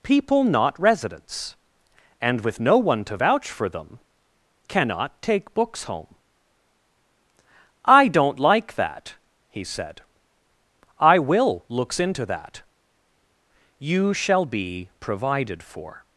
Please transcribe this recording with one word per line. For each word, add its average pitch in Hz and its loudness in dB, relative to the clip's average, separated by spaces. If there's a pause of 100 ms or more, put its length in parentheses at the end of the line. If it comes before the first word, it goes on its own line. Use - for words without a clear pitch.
People 277 2
not 139 0
residents 147 -2 (640)
and 120 0
with 107 -4
no 139 4
one 147 0
to 104 -8
vouch 190 0
for 101 -6
them 80 -12 (680)
cannot 120 -2
take - -2
books - -4
home." 85 -12 (1700)
"I 269 8
don't 143 2
like 185 2
that," 80 -6 (320)
he 98 -10
said. 80 -10 (960)
"I 165 6
will 151 0
looks 120 -4
into 180 -4
that. 87 -10 (1120)
You 190 0
shall 185 0
be 92 -6 (100)
provided 113 -4
for. - -18 (100)